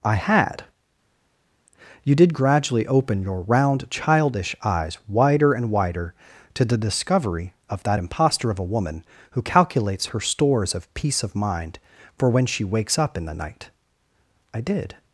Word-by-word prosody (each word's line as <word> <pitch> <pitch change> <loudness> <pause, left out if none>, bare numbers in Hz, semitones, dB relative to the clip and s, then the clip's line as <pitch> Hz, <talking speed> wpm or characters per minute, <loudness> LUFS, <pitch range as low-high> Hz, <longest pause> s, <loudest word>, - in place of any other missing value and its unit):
I 105 -1 +2
had. 95 - +2 1.4
You 140 0 +4
did 175 -1 +7
gradually 135 -4 +2
open 130 -7 +1
your 95 -1 -5
round 135 +6 +2
childish 145 - +1
eyes 80 0 -2
wider 145 +6 +4
and 120 -2 -3
wider 90 -4 -2 0.4
to 130 - +1
the 120 0 +1
discovery 100 - -1 0.2
of 100 -3 -7
that 105 0 0
impostor 120 - +1
of 100 - -6
a - - -4
woman 90 -5 -4 0.3
who 125 - -4
calculates 120 - +2
her 110 - -6
stores 115 - +1
of 85 0 -11
peace 145 -6 -1
of 105 - -7
mind 95 -6 -4 0.4
for 130 - +2
when 125 +1 +3
she 120 -2 -2
wakes 110 +7 0
up 150 -3 -1
in 85 - -6
the 75 - -9
night. 85 - -12 0.8
I 115 - -6
did." 200 +12 -4
110 Hz, 160 wpm, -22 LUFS, 95-140 Hz, 1.4 s, did